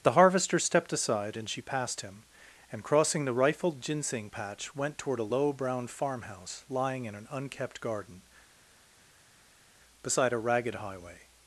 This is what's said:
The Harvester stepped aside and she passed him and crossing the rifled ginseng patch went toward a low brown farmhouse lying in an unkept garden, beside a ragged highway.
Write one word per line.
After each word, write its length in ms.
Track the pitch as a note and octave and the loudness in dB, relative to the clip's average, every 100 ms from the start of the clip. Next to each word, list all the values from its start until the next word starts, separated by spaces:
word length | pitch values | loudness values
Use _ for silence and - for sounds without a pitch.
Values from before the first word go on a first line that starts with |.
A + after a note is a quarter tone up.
The 100 | C3+ | 6
Harvester 440 | C3+ F#3 F#3 - E3+ | 8 8 8 2 0
stepped 340 | - F3 E3+ | 4 2 2
aside 440 | D#3 - A2 G#2 A2 | -2 0 0 -2 -6
and 100 | G#2+ | -8
she 140 | - | -8
passed 400 | - C3+ A#2+ - | -4 -4 -4 -6
him 240 | G2+ G2+ - - - - - | -10 -16 -20 -20 -20 -20 -12
and 120 | A2+ | -10
crossing 420 | - D3 D3+ E3 | 4 4 4 0
the 80 | C#3 | 0
rifled 480 | A#2+ C3+ D#3 F3+ C#3 | 4 4 4 -2 -2
ginseng 480 | A#2+ D3+ C#3 A#2+ G#2 | -4 -4 -2 -4 -6
patch 460 | - G2+ G#2 - | -8 -8 -8 -10
went 220 | C3+ C#3+ C#3+ | -4 -4 -4
toward 220 | D3 B2 | -2 -2
a 140 | G#2+ | 0
low 200 | B2 D3 | 2 2
brown 380 | C3+ B2+ B2+ B2 | 0 -2 -2 -6
farmhouse 760 | - C#3+ B2 G#2+ F#2 F#2 - - | -4 -4 -4 -8 -12 -12 -14 -6
lying 360 | C3 C3 C3 | -2 0 -2
in 100 | A#2 | -6
an 120 | G2+ A2+ | -10 -8
unkept 500 | C#3 C3+ - B2 - | -8 -8 -6 -6 -4
garden, 420 | A#2+ G#2+ F#2 F2+ - - - - - - - - - - - - - - - - - - | -4 -4 -6 -18 -20 -20 -20 -20 -20 -20 -20 -20 -20 -20 -20 -20 -20 -20 -20 -20 -20 -10
beside 300 | C3 D3+ B2+ | -2 2 2
a 40 | A#2 | 2
ragged 380 | A#2 A#2+ A#2+ | 2 2 0
highway. 540 | G#2 G#2 F#2+ F2 E2+ - - | -6 -10 -12 -16 -20 -20 -20